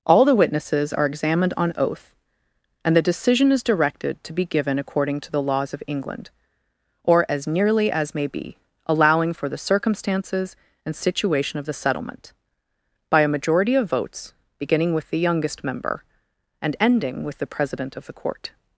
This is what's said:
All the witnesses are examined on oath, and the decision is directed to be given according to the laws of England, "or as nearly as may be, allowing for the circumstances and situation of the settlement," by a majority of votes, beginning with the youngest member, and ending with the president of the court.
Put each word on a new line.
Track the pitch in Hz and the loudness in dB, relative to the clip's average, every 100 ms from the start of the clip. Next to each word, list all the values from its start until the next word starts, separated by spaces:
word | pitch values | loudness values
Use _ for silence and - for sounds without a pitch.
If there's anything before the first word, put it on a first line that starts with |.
All | - 180 | 6 6
the | 269 | 8
witnesses | 233 175 156 - 147 147 | 6 2 0 -2 -2 -2
are | - | -2
examined | 143 151 156 165 180 | -2 -2 0 2 0
on | - 170 160 | 0 -2 0
oath, | 135 - _ _ _ _ _ _ _ _ | -2 -4 _ _ _ _ _ _ _ _
and | 165 | 2
the | 165 | 2
decision | 160 170 - 247 277 | 2 0 2 4 4
is | 269 | 4
directed | - 185 147 - 139 - | 2 2 0 0 -8 -8
to | - | -6
be | 160 | -4
given | 180 151 139 135 | 0 0 0 -4
according | 139 151 143 143 | -2 -2 -2 -4
to | - | -4
the | 147 | -4
laws | 139 135 139 | 0 -2 -2
of | 143 | -8
England, | - 143 131 - - _ _ _ _ _ _ _ | -6 -6 -6 -10 -12 _ _ _ _ _ _ _
"or | - 170 165 | 2 4 4
as | 143 | -2
nearly | 143 165 208 220 214 | -2 0 2 2 0
as | 160 151 | -2 -4
may | 151 | -4
be, | 143 76 123 - _ _ - | -6 -6 -10 -16 _ _ -2
allowing | 156 151 160 165 | 4 4 4 0
for | 165 143 | -4 -6
the | 139 | -6
circumstances | - 196 226 208 - 190 - 190 185 - _ _ - | -2 0 0 -2 -2 -4 -4 -6 -6 -12 _ _ -10
and | |
situation | 156 180 - 202 143 143 151 | -2 -2 0 0 0 -2 -6
of | 143 | -8
the | |
settlement," | 143 139 98 - - - _ _ _ _ _ _ _ _ | -4 -2 -2 -6 -12 -20 _ _ _ _ _ _ _ _
by | 156 | 2
a | 151 | 4
majority | 147 160 165 202 | 0 2 2 2
of | 262 208 | 0 0
votes, | 127 - - - _ _ _ | -2 -4 -12 -18 _ _ _
beginning | - 156 175 | 0 0 2
with | 160 - | -2 -2
the | 160 | -2
youngest | 170 170 147 - | 0 0 -2 -6
member, | 139 127 - - _ _ _ _ _ _ | -8 -6 -6 -6 _ _ _ _ _ _
and | 156 143 | -6 0
ending | 226 240 135 139 | 2 2 0 -6
with | 151 - | -8 -6
the | 143 | -8
president | - 143 135 135 - | -2 -4 -2 -8 -8
of | - | -16
the | |
court. | - - - - _ _ | -8 -8 -8 -16 _ _